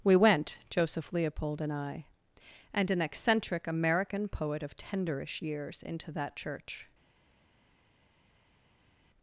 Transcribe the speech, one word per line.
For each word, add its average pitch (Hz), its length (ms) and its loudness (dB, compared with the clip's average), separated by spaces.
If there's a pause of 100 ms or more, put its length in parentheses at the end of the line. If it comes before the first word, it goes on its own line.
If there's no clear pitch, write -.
We 190 120 8
went, 185 420 6 (140)
Joseph 165 420 0
Leopold 156 480 -2
and 151 100 -2
I, 143 340 -6 (680)
and 196 160 2
an 180 120 2
eccentric 185 680 0
American 170 640 0
poet 151 340 -4
of 143 120 -12
tenderish 160 680 -4
years, 147 420 -6
into 160 300 -8
that 147 240 -6
church. - 520 -10 (2250)